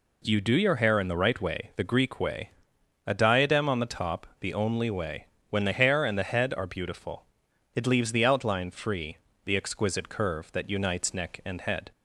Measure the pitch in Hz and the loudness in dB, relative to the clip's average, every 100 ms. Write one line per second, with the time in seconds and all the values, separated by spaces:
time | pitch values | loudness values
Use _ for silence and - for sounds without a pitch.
0 | _ _ - 107 101 135 208 165 113 107 | _ _ 0 0 4 4 4 4 4 4
1 | 92 85 101 127 90 73 - - 90 123 | 2 2 2 2 -2 -4 -6 -6 0 2
2 | 131 - 185 - - _ _ _ _ _ | 2 0 -4 -4 -12 _ _ _ _ _
3 | - 101 110 123 143 147 147 123 117 - | -8 2 4 6 4 2 2 -2 -2 -4
4 | 90 87 - _ 98 101 110 117 117 95 | -4 -4 -8 _ -6 -2 0 0 -2 -2
5 | 80 73 - _ _ 104 101 95 127 143 | -6 -8 -14 _ _ 0 0 4 4 4
6 | 135 98 95 120 127 - 92 95 87 85 | 0 -2 -2 0 0 -2 -6 -6 -6 -8
7 | - 80 _ _ _ _ _ - 120 123 | -10 -12 _ _ _ _ _ -4 2 2
8 | 113 117 117 135 117 95 90 - - 92 | 2 4 4 4 0 -2 -4 -6 -4 -4
9 | 78 - _ _ - 98 - - 101 92 | -6 -12 _ _ -2 -2 -2 -2 -2 -2
10 | - - 104 78 - 90 85 98 98 87 | -6 -4 -2 -2 -6 -8 -4 -2 0 -2
11 | - 95 85 - - 90 - 85 - _ | -4 -6 -8 -10 -10 -6 -4 -6 -8 _